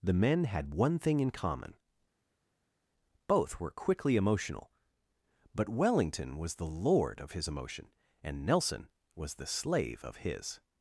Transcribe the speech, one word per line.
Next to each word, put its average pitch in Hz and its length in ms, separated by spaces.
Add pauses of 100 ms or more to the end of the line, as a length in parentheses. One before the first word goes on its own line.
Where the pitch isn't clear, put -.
The 90 100
men 139 320
had 76 280
one 131 240
thing 151 220
in 131 120
common, - 440 (1500)
both - 320
were 85 120
quickly - 440
emotional; 101 560 (840)
but 104 160
Wellington 107 680
was 82 180
the 85 100
lord 80 540
of 69 140
his 85 160
emotion, 69 380 (360)
and 71 220
Nelson - 440 (260)
was 78 200
the - 120
slave 110 580
of 60 120
his. - 440 (200)